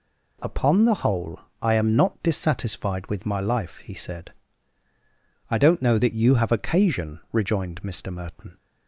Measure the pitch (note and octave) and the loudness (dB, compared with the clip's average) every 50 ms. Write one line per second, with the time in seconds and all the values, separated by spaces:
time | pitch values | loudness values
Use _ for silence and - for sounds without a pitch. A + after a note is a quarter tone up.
0 | _ _ _ _ _ _ _ _ - A2+ - - - C#3 E3 G3+ A3 A#3+ G#3+ - | _ _ _ _ _ _ _ _ -10 -4 -4 0 2 4 4 4 4 2 2 0
1 | - A#2 G2 F2+ F2 F2 E2 - - _ _ _ - A2+ A2+ A2 A2 A2 A2 B2 | 0 0 0 0 -4 -6 -10 -12 -16 _ _ _ 0 2 2 4 4 4 4 4
2 | E3 G3+ - _ - E3 D3 - - D#3 C#3+ - - A2+ - - - G2+ F#2+ F#2+ | 2 2 0 _ -2 0 0 2 0 0 0 0 -2 -6 -6 -4 -4 -4 -4 -4
3 | F#2 - G#2+ F#2+ - G#2+ G2+ G2 G2 G#2 A#2+ A#2+ F#2 E2+ - - - - F2+ - | -4 -4 -6 -4 -2 -4 -2 -2 0 0 -2 -2 -4 -6 -12 -16 -14 -12 -6 -4
4 | - - F2 E2+ - - - _ _ _ _ _ _ _ _ _ _ _ _ _ | -4 -4 -4 -10 -12 -16 -20 _ _ _ _ _ _ _ _ _ _ _ _ _
5 | _ _ _ _ _ _ _ _ _ _ A#2 G#2+ C3+ D#3 F3 - C3 B2 A#2 G#2+ | _ _ _ _ _ _ _ _ _ _ 0 4 4 4 4 4 2 2 2 4
6 | A#2+ A2+ - A2+ A2+ A#2+ C3+ A#2+ A#2 - A#2+ A2 - - - F3+ G#3 F#3 C3+ - | 2 0 0 2 2 4 4 4 2 0 0 -2 0 0 2 2 2 2 0 -2
7 | E2 D#2 D2+ - - _ - A2+ G2+ - G#2+ G2 F#2+ F2+ E2+ E2+ - G2 F2+ - | -6 -8 -10 -14 -14 _ -2 -2 0 0 -2 -2 -2 -4 -8 -8 -8 -6 -6 -6
8 | - F#2+ F2+ F2+ F2 F2 - - - F#2 E2+ _ _ _ _ _ _ | -6 -6 -8 -8 -8 -10 -12 -14 -18 -20 -20 _ _ _ _ _ _